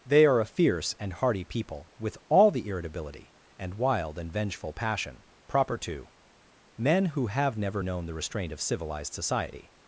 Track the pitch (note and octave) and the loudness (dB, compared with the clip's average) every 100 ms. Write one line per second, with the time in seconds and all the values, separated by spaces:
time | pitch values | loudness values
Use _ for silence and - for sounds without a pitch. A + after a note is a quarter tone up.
0 | B2+ D3 D3+ B2 G#2+ - D#3+ E2+ - - | 6 8 8 6 2 2 4 4 -2 -6
1 | G2+ F2 B2+ G2+ F2 A#2+ - D2 - - | -6 0 0 0 -2 -6 -4 -10 -12 -6
2 | A2 - _ E3 G#3+ D3 G#2 F#2 E2+ E2+ | -6 -6 _ 6 6 4 -4 -6 -6 -8
3 | D2+ A1 - _ _ - F#2 G2+ B2+ A2 | -10 -12 -18 _ _ -10 -10 -2 0 0
4 | D#2+ D#2+ E2+ F#2+ G#2 - D#2+ - A2+ G#2 | -2 -6 -6 -4 -4 -4 -10 -6 -4 -4
5 | - B1 - _ - C#3 C3 A#2+ - D2 | -6 -12 -20 _ -2 0 0 -2 -6 -8
6 | A1+ _ _ _ _ _ _ - A#2+ F#3 | -12 _ _ _ _ _ _ -2 2 2
7 | F#3+ C#3+ A2+ A2 C#3+ A2 G2+ G2+ F#2 F2+ | 2 0 -2 0 -2 0 -2 -2 -2 -4
8 | E2+ D#2+ - G#2+ F2 D#2 - G#2 D#2+ D2+ | -4 -6 -6 -4 -6 -6 -4 -4 -4 -6
9 | D2 - - B2 D2+ - - _ | -8 -8 -4 -2 -4 -10 -18 _